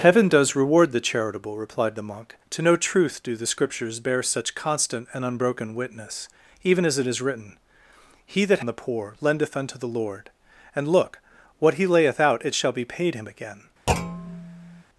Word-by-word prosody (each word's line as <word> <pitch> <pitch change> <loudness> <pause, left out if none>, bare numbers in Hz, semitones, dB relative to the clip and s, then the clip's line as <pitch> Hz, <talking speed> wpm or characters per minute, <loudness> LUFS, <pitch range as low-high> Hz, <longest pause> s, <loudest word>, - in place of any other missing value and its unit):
"Heaven 185 +3 +8
does 145 -5 +5
reward 145 +2 +5
the 120 - 0
charitable!" 110 -2 -3
replied 110 0 -3
the 110 - -9
monk. 105 +2 -14
"To 160 - -5
no 170 +1 +7
truth 170 -2 +1
do 120 -2 -5
the 115 +1 -8
Scriptures 115 -3 -2
bear 125 +1 -1
such - - -1
constant 150 -6 -1
and 130 - -7
unbroken 125 -2 -3
witness; 115 -3 -8 0.4
even 185 -2 +4
as 145 -3 +1
it 135 - 0
is 125 -1 -2
written: 115 -7 -5 0.7
'He 195 +2 +1
that 195 -10 +2
the 115 - -4
poor 110 -3 -7
lendeth 150 0 0
unto 135 -3 -6
the 125 - -7
Lord; 110 -4 -6 0.4
and 145 +1 -3
look, 185 +2 +2 0.4
what 155 +1 +5
he 190 0 +1
layeth 170 -3 +4
out 145 -6 +3
it - - -1
shall 130 - +2
be 125 -1 -5
paid 175 +5 -3
him 110 -2 -11
again.'" 105 -1 -15
125 Hz, 180 wpm, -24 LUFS, 115-155 Hz, 0.7 s, Heaven